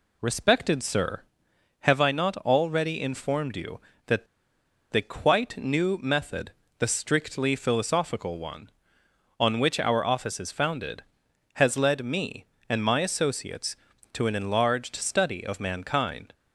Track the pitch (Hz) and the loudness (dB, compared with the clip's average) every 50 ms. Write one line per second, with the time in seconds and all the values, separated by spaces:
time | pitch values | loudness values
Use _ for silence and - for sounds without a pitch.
0 | _ _ _ _ - 117 - - - - 240 - - - 165 135 - - - 107 | _ _ _ _ -4 -2 -2 2 4 4 4 4 4 0 0 0 -2 -2 0 0
1 | 87 - - - _ _ _ _ _ _ _ _ _ _ _ _ - - 139 135 | 0 0 -4 -8 _ _ _ _ _ _ _ _ _ _ _ _ 4 4 4 6
2 | 147 139 139 151 175 190 190 - - 120 127 143 165 165 156 160 160 160 160 156 | 4 2 2 0 -2 -2 -4 -2 2 4 4 4 4 2 0 0 0 0 -4 -4
3 | - 135 131 - - - 139 147 151 135 101 95 - - - - _ - _ _ | -4 -4 -4 -4 -2 -2 -2 0 -2 -4 -6 -6 -8 -8 -10 -12 _ -20 _ _
4 | _ - 117 107 - _ _ _ _ _ _ _ _ _ _ _ _ _ - 110 | _ 0 0 0 0 _ _ _ _ _ _ _ _ _ _ _ _ _ -2 -2
5 | - _ - - - 147 165 214 247 - - - - 135 139 156 175 185 196 - | -2 _ -14 2 4 4 4 4 2 -4 -8 -6 -2 0 0 0 0 0 -2 -2
6 | 123 135 143 147 143 - - 85 - - - _ _ _ _ _ 120 113 - - | 0 0 0 0 -2 -4 -8 -8 -8 -8 -14 _ _ _ _ _ -2 0 0 -4
7 | - - 151 156 - - - - 131 135 135 131 - 127 120 113 107 - 156 170 | 0 0 0 0 0 -2 -6 -2 0 0 -2 0 0 0 0 0 0 0 0 0
8 | 170 - - - - 87 85 85 80 78 - 80 - - _ _ _ _ _ _ | 0 -2 -6 -6 -6 -8 -6 -6 -8 -10 -10 -12 -16 -20 _ _ _ _ _ _
9 | _ _ _ _ _ _ _ _ 120 113 110 113 131 160 - - - 113 117 113 | _ _ _ _ _ _ _ _ 2 2 4 4 2 0 0 0 0 2 2 2
10 | - 117 127 127 - 110 - - 92 - - - 147 160 165 135 92 67 57 - | 2 0 0 0 -2 -8 -6 -6 -10 -10 -4 -2 -2 -2 -2 -6 -8 -8 -10 -12
11 | - _ _ _ _ _ _ _ _ _ _ - 135 127 - 135 135 139 143 131 | -16 _ _ _ _ _ _ _ _ _ _ 4 4 6 6 2 2 2 2 0
12 | 123 120 143 190 165 - - - - _ _ _ _ _ 117 113 107 110 120 139 | -2 -4 -4 -4 -6 -8 -10 -14 -18 _ _ _ _ _ -2 0 2 2 2 2
13 | 175 185 - - 160 143 123 - - 98 90 - - - - _ _ _ _ _ | 0 -2 -2 0 0 0 -2 -4 -8 -10 -10 -8 -8 -8 -10 _ _ _ _ _
14 | - _ - - 120 110 107 101 98 98 101 110 120 120 120 123 120 - - - | -20 _ -4 -2 0 0 0 -2 -2 0 2 2 4 4 2 -2 -4 -10 -10 -8
15 | - - - 196 190 143 101 87 - - 101 - 101 92 92 90 92 - - 143 | -8 0 2 2 2 2 -2 -6 -6 -6 -6 -4 -2 -4 -4 -4 -6 -2 0 0
16 | 127 90 69 57 - _ - _ _ _ | 0 0 -4 -10 -14 _ -20 _ _ _